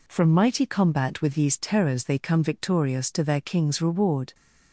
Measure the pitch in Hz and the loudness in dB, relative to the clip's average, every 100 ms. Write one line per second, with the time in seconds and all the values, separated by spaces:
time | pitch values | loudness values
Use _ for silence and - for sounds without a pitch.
0 | _ - 165 165 233 - 269 - 180 147 | _ 0 4 4 2 0 -2 2 2 2
1 | 131 - 151 143 143 - - 214 160 127 | -2 -2 -4 0 -2 -2 -2 0 0 -2
2 | - 139 - 165 156 - - 180 139 131 | -2 -4 0 0 0 -4 -2 0 0 -2
3 | 131 - 151 147 - 175 151 143 165 175 | -4 -2 0 -2 -2 -2 0 0 -2 0
4 | 202 139 131 _ _ _ _ | 0 0 -6 _ _ _ _